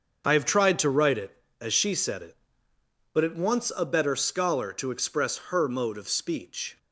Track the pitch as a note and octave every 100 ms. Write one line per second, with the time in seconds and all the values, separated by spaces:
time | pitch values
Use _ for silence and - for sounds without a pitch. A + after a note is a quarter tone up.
0 | _ _ - D3+ C#3+ G3+ G3 F3 D3 C#3
1 | D3+ A#2 F#2+ _ _ _ A2+ - G3+ F3
2 | - G2 E2+ _ _ _ _ _ _ _
3 | _ D#3+ D#3+ E3+ F#3 A#3+ - - D#3 E3
4 | C#3+ C3+ - - F3+ C#3+ G2+ - C3 B2
5 | - D3+ C3 - - F3+ C#3+ B2+ A#2+ G#2
6 | G2+ - - D3+ F2+ - - - _